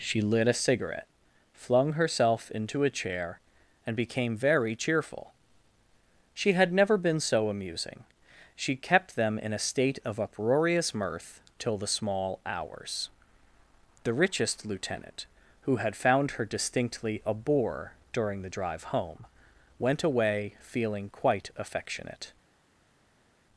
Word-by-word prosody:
She 110 - 0
lit 110 +2 +3
a 120 - +7
cigarette, - - 0 0.5
flung 130 +5 +3
herself 130 -9 +2
into 110 +7 -2
a 140 - +5
chair, 90 -6 -4 0.5
and 115 - -3
became 120 0 -1
very 110 -1 +3
cheerful. 160 +5 -1 1.0
She 200 - +3
had 185 -1 +5
never 200 +3 +6
been 170 -4 +1
so 110 -7 +2
amusing. 95 -5 -6 0.5
She 140 - -1
kept 185 +8 +3
them 110 -2 +1
in 110 0 -5
a 105 - 0
state 135 0 +1
of 115 -4 -5
uproarious 160 +10 +2
mirth 90 -5 -6 0.2
till 105 - -1
the 105 - -6
small 95 -2 -1
hours. - - -5 0.9
The 120 - 0
richest 160 - +2
lieutenant, 100 -3 -7 0.4
who 135 - +3
had 110 -4 -2
found 135 +2 +4
her 120 - -3
distinctly 115 0 -2
a 110 - -1
bore 140 +7 0 0.2
during 100 -4 -2
the 95 -2 -10
drive - - -5
home, - - -4 0.5
went 135 +5 +1
away 110 - +1
feeling 105 -5 -4
quite - - 0
affectionate. - - -8
115 Hz, 130 wpm, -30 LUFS, 105-140 Hz, 1.0 s, a